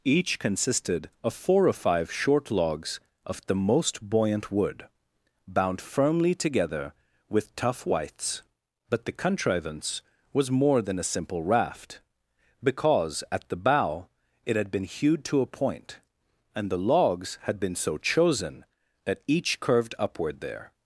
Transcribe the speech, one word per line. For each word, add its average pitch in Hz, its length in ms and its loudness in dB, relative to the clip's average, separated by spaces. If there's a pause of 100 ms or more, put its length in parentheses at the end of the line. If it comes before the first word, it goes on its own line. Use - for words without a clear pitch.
Each 160 360 0
consisted 98 720 -2 (120)
of 113 100 0
four 185 340 2
or 113 60 4
five 85 380 0
short 143 380 0
logs 82 500 0 (240)
of - 220 -10
the 95 100 0
most 104 460 2
buoyant 107 500 0
wood, 98 360 -2 (600)
bound 92 320 0
firmly 165 540 2
together 85 600 -2 (360)
with - 260 0
tough - 300 -4
withes, - 560 -4 (480)
but - 160 -2
the 107 60 -4
contrivance 87 920 -2 (320)
was 135 160 2
more 131 320 4
than 98 160 -2
a 87 60 -4
simple 85 400 -4
raft, 92 580 -2 (640)
because, 120 680 2
at - 180 -4
the - 60 -2
bow, 92 520 2 (360)
it 117 120 0
had 101 160 -2
been 95 140 -2
hewed 147 400 0
to 143 160 2
a 123 40 2
point, - 540 -6 (560)
and 104 160 -2
the 92 80 0
logs 104 640 2
had 101 160 -2
been 92 160 -2
so 78 240 -4
chosen 110 680 0 (400)
that 98 220 -2
each 156 320 0
curved 120 400 0
upward 80 420 -4
there. 55 300 -10 (140)